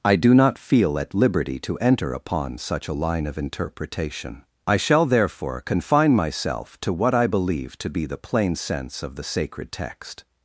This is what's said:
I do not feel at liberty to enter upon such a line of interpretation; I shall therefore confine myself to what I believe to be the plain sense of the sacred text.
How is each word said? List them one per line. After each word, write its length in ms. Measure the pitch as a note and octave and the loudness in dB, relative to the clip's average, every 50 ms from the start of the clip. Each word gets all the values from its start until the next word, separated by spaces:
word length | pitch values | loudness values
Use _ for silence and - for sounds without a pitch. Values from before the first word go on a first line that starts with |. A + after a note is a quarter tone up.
| - | 4
I 120 | G2+ G2+ | 4 4
do 180 | F2 - A#2+ B2+ | 6 6 6 8
not 240 | C3 C3+ C3+ - | 8 6 4 2
feel 400 | - - - C#3+ B2 G2 D#2 D2 | -4 -2 2 4 4 4 4 2
at 160 | D2 C#2+ - - | -2 -4 -2 0
liberty 460 | G2 B2 A#2+ F2+ E2+ - D2+ C2 C2 | 2 2 2 2 0 -2 -2 -6 -8
to 180 | - - E2+ | -6 -6 -4
enter 380 | - - B2 C3 - F#2 C#2 B1+ | 0 2 2 2 2 0 -6 -6
upon 440 | C2+ _ - F#2 D#2+ C#2 C2 B1 | -8 _ -4 -4 -4 -4 -4 -8
such 300 | B1+ - - E2+ D2 - | -10 -6 -6 -6 -6 -4
a 60 | - D#2 | -6 -4
line 320 | D2 D#2+ E2 E2+ E2 D2+ | -4 -2 -2 -2 -2 -2
of 120 | D2 C#2 | -4 -4
interpretation; 1040 | D#2 D2 C#2+ - - E2+ - _ - D#2+ - - - D#2+ D2+ - - - B1+ A#1 C#2 _ _ _ _ _ | -6 -6 -6 -6 -6 -8 -8 _ -10 -10 -8 -6 -6 -6 -6 -6 -10 -12 -12 -12 -12 _ _ _ _ _
I 120 | - G#2 | 0 0
shall 260 | G2 - - D3+ D#3 E3 | 0 4 4 4 4 4
therefore 560 | C3+ B2 A#2 G#2 E2+ - - D#2 C2+ B1+ B1 | 4 4 2 2 2 -2 -6 -8 -8 -8 -8
confine 560 | - - - F2+ - - D3 D3 D#3 D#3 C3 | -4 -2 -2 -2 2 2 2 4 6 6 4
myself 640 | G#2 E2 D2+ - - - E2+ B1+ A1 A1+ - - _ | 4 2 0 -4 -4 -4 -4 -4 -6 -8 -14 -16 _
to 140 | - - F2+ | -4 -4 -2
what 200 | E2 G#2+ B2+ B2 | 0 0 2 2
I 140 | A#2+ A#2+ | 2 2
believe 500 | G#2 F#2+ G2 F#2 F#2 F2 C#2 B1+ C#2 - _ | 2 2 0 0 0 -2 -2 -4 -8 -10 _
to 120 | - F2 | -8 -4
be 160 | C#2+ E2+ D#2 | -2 -4 -4
the 100 | C2+ C#2 | -4 -6
plain 380 | - - - - A2+ G#2 F#2 E2+ | -10 -8 -2 0 0 2 2 0
sense 480 | - - - F#2 C#2 C2 C2 - - | -2 -4 -6 -6 -6 -6 -8 -10 -10
of 140 | - C2+ C#2+ | -10 -10 -10
the 80 | C#2+ C#2+ | -10 -10
sacred 500 | - - F2+ D#2 D2 - - - - | -6 -4 -4 -4 -4 -8 -12 -12 -12
text. 540 | - - E2+ - - _ - - - - _ _ _ _ | -8 -8 -8 -10 -10 _ -18 -18 -18 -18 _ _ _ _